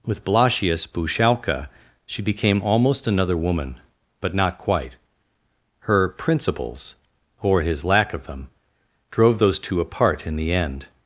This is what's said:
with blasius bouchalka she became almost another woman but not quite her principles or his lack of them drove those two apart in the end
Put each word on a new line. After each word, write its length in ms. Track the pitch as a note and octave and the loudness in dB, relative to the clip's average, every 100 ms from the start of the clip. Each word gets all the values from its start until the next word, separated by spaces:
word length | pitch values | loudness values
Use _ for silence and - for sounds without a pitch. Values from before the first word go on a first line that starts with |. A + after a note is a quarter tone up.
with 200 | - G2+ | -6 -6
blasius 600 | - G#2+ B2 - F#2+ E2 - | 0 2 4 2 0 -2 -4
bouchalka 800 | E2+ D#2+ - A2+ A#2+ - C2+ C#2 - _ _ | -4 -4 2 2 2 -2 -4 -6 -16 _ _
she 160 | - - | -12 -6
became 400 | G#2 G2+ G#2+ G2+ | -4 0 2 2
almost 460 | G2+ A2+ B2+ C#3 A2+ | 2 2 2 0 0
another 300 | G2 F#2 F2 | 0 2 0
woman 420 | E2+ F2 C2 C2 _ _ _ _ | 0 -2 -4 -12 _ _ _ _
but 160 | F#2 | -4
not 220 | F#2+ F#2 - | 0 -2 -2
quite 400 | - F2 C2+ - _ _ _ _ _ _ _ _ | -2 -2 -2 -16 _ _ _ _ _ _ _ _
her 300 | - G2+ F#2 | 0 0 0
principles 880 | - - D#3+ - - A#1+ B1 - - _ _ _ _ | -2 -2 0 -2 -4 -8 -10 -16 -18 _ _ _ _
or 200 | G2 F#2+ | 2 2
his 220 | D#2+ D2+ | 2 -2
lack 300 | E2 G2+ - | 2 2 2
of 120 | D2+ | -6
them 240 | - C2+ C2+ _ _ _ _ _ _ | -10 -14 -14 _ _ _ _ _ _
drove 300 | - A#2 A2 | 2 4 6
those 200 | G#2 F2+ | 2 2
two 200 | - F2+ | -2 -2
apart 460 | E2 - A2 - | -4 0 0 0
in 100 | E2+ | -6
the 180 | D#2 D#2+ | -4 0
end 340 | F2+ D#2 C2+ - _ | 0 -2 -6 -14 _